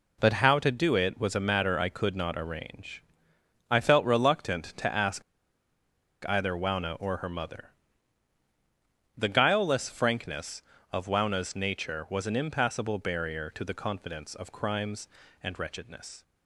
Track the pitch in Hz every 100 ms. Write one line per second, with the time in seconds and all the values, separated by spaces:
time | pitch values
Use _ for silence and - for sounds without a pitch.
0 | _ _ 110 107 135 143 139 123 170 107
1 | 92 - 104 101 98 101 95 87 90 -
2 | 104 95 85 82 82 80 - - - -
3 | _ _ _ _ _ _ _ 120 - 147
4 | 113 117 131 156 - 87 - - - 104
5 | 101 - _ _ _ _ _ _ _ _
6 | _ _ - 101 95 87 92 95 85 82
7 | 98 90 92 87 80 - - _ _ _
8 | _ _ _ _ _ _ _ _ _ _
9 | _ - 110 110 139 208 185 131 - -
10 | 120 117 - 76 - - _ - _ 92
11 | 92 101 107 95 90 98 98 95 - 80
12 | 78 98 104 113 156 139 120 - 110 104
13 | 92 87 82 80 78 - 90 95 110 98
14 | 87 80 73 - 92 - 107 104 104 104
15 | - - - _ 92 87 82 - 98 -
16 | - - _ _